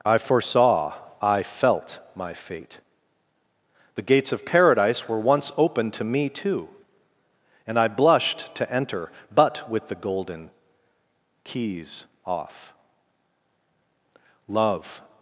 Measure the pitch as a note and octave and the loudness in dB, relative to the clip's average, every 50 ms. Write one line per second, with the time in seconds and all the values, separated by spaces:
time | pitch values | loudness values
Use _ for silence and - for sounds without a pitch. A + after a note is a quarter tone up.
0 | _ G#2 A2+ A2 - - C3+ A#2+ - - - B2 B2 B2 G#2 E2 D2+ D2 - - | _ 2 2 2 2 2 0 2 2 2 2 4 4 4 4 2 0 -4 -8 -14
1 | - - - _ - G#2 G#2 G2+ F#2 - - - - B2+ G#2 D#2 - - - - | -20 -20 -10 _ 0 0 2 0 -2 -6 -4 0 2 2 2 0 -4 -12 -18 -20
2 | - - _ F#2+ F#2 F2 E2+ - - - F2+ E2 E2 _ - - _ _ _ _ | -20 -18 _ -12 -12 -10 -12 -14 -14 -14 -14 -14 -14 _ -20 -20 _ _ _ _
3 | _ _ _ _ _ _ _ _ _ _ _ _ _ _ _ _ _ _ _ - | _ _ _ _ _ _ _ _ _ _ _ _ _ _ _ _ _ _ _ -10
4 | G2+ - C3+ C3+ C3+ - B2+ G#2+ - - - F3 F3+ E3 B2+ A2 G2+ G#2+ A#2+ - | 2 4 4 4 4 0 -6 -6 -4 0 4 6 6 6 6 4 2 2 0 -2
5 | - - A2+ A2 G#2+ B2+ C#3+ D3 C#3+ - - - D3+ E3 - B2 A2+ A2 - - | -4 -4 -4 0 2 2 2 2 0 -6 0 0 0 2 2 -2 -4 -4 -4 -6
6 | A2 A2 B2 C#3+ D3 C#3 - - - G3+ F#3 A2 D#2+ - - - _ _ _ _ | -6 -2 -2 -2 -2 -4 -6 -6 -4 -4 -4 -4 -6 -10 -18 -20 _ _ _ _
7 | _ _ _ _ _ _ _ _ _ _ _ _ _ A2 A2+ A#2 A2+ A2 G#2 A#2 | _ _ _ _ _ _ _ _ _ _ _ _ _ -2 0 2 2 2 2 4
8 | C3+ D#3+ D#3+ B2+ - - - - - - - - A#2+ - B2+ B2+ C#3 - A2 F#2 | 4 6 6 4 2 -2 -6 -6 -12 -16 -6 -6 -6 -2 -2 -4 -4 -2 -6 -8
9 | E2 - - - - _ G2+ D3 D3+ C#3 - - - A#2 A2+ G#2+ - - G2+ F2+ | -8 -10 -14 -20 -20 _ 2 2 2 2 0 -8 -10 -6 -6 -6 -4 -6 -12 -8
10 | - G2+ F#2+ F#2+ F#2 F#2 E2+ D#2+ E2 - _ _ _ _ _ _ _ _ _ _ | -6 -4 -4 -4 -6 -8 -12 -14 -16 -20 _ _ _ _ _ _ _ _ _ _
11 | _ _ _ _ _ _ _ _ _ - - B2+ A#2 G#2+ F#2 E2+ D#2 D2 - - | _ _ _ _ _ _ _ _ _ -12 -8 -6 -6 -6 -6 -8 -12 -14 -18 -20
12 | - _ _ _ _ F#2 F2+ E2 D2 - - - - - _ _ _ _ _ _ | -20 _ _ _ _ -6 -6 -6 -6 -12 -18 -20 -20 -20 _ _ _ _ _ _
13 | _ _ _ _ _ _ _ _ _ _ _ _ _ _ _ _ _ _ _ _ | _ _ _ _ _ _ _ _ _ _ _ _ _ _ _ _ _ _ _ _
14 | _ _ _ _ _ _ _ _ _ - G2+ G#2+ A2 G#2+ G2 E2 - - - - | _ _ _ _ _ _ _ _ _ -4 0 0 2 2 0 -4 -8 -14 -20 -20
15 | - _ _ _ | -20 _ _ _